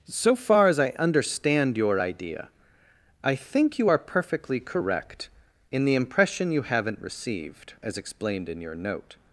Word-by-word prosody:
So 235 Hz, +3 st, +3 dB
far 215 Hz, -5 st, +6 dB
as 170 Hz, -5 st, +4 dB
I 130 Hz, -3 st, +2 dB
understand 150 Hz, -4 st, +2 dB
your 105 Hz, -3 st, +2 dB
idea, 90 Hz, -3 st, -5 dB, 0.7 s
I 135 Hz, +1 st, +2 dB
think 280 Hz, -, 0 dB
you 225 Hz, -, +4 dB
are -, -, +6 dB
perfectly 160 Hz, -8 st, -3 dB
correct -, -, -4 dB, 0.4 s
in 135 Hz, +1 st, 0 dB
the 135 Hz, -1 st, +4 dB
impression 185 Hz, +7 st, +2 dB
you 145 Hz, -3 st, +1 dB
haven't 110 Hz, -4 st, -2 dB
received, -, -, -9 dB
as -, -, -7 dB
explained 100 Hz, -4 st, -6 dB
in 85 Hz, 0 st, -8 dB
your 80 Hz, -1 st, -10 dB
note. 95 Hz, +4 st, -8 dB
135 Hz, 155 wpm, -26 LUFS, -, 0.7 s, far